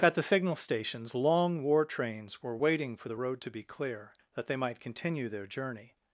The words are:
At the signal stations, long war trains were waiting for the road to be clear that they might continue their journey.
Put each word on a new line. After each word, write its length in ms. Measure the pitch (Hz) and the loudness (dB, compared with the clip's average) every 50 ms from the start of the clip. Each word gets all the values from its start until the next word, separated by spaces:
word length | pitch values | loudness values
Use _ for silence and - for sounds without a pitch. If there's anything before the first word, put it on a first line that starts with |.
| 180 | 8
At 120 | 170 - | 6 6
the 80 | 170 147 | 4 4
signal 320 | - 202 190 180 180 160 | 4 4 4 4 0 -2
stations, 580 | - - - 139 113 107 - - 120 113 120 - | -2 0 0 0 0 0 -4 -6 -6 -8 -4 -2
long 480 | 123 131 151 165 175 175 175 175 160 | 2 4 6 6 6 4 2 2 0
war 240 | 135 143 147 156 156 | 2 4 4 4 4
trains 560 | 151 - - 127 113 110 107 107 101 - - | 2 -2 -2 -2 -2 -4 -6 -10 -12 -14 -10
were 160 | - 123 117 | -6 -6 -2
waiting 400 | 113 143 156 160 151 147 127 113 | 2 2 2 2 2 -2 -6 -8
for 140 | 107 - | -10 -8
the 100 | 120 113 | -8 -6
road 240 | 117 127 127 131 120 | -4 -4 -4 -4 -6
to 120 | - 127 | -8 -10
be 120 | 110 110 104 | -10 -10 -12
clear 500 | - - - 143 131 117 107 104 113 _ - _ _ _ | -12 -8 -6 -6 -4 -4 -8 -12 -18 _ -20 _ _ _
that 120 | - 113 | -8 -4
they 100 | - 139 | -4 -2
might 240 | 131 131 123 120 - | -2 -2 -4 -4 -8
continue 480 | - 123 113 - - 170 165 147 123 110 | -12 -12 -10 -6 -4 -4 -2 -2 -4 -4
their 180 | 104 101 98 | -6 -8 -8
journey. 480 | 98 - 135 135 131 120 104 107 - _ _ _ _ | -8 -8 -6 -6 -6 -8 -10 -14 -20 _ _ _ _